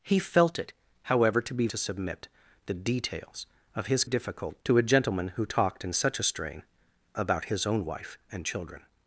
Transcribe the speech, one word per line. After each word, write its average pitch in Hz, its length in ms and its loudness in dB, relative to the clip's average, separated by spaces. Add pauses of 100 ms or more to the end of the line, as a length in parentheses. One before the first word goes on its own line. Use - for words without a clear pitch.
He 196 160 4
felt 170 380 4
it, - 160 -8 (300)
however, 117 380 4
to - 120 -8
be 120 140 2
to 110 100 -4
submit 92 500 -6 (380)
the 101 80 -2
details 98 720 -4 (300)
of 95 120 -4
his 127 180 2
difficult 104 600 -4
to 120 120 6
a 120 60 8
gentleman 110 460 2
who 107 180 -2
talked - 380 0
in 90 80 -4
such - 260 -2
a - 60 -2
strain 78 380 -4 (520)
about 92 320 -2
his 101 200 -2
own 104 180 0
wife - 340 -10 (120)
and 87 160 -8
children. 78 360 -8 (240)